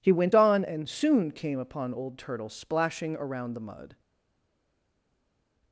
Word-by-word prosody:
He 190 - +6
went 180 +3 +3
on 215 -3 +8
and 155 -4 -6
soon 265 - +2
came 145 -3 -5
upon 130 0 -7
old 130 0 -9
Turtle 120 -4 -8
splashing 160 +8 -3
around 130 -4 -7
the 120 - -9
mud. 105 -3 -15
150 Hz, 135 wpm, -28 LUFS, 125-175 Hz, -, on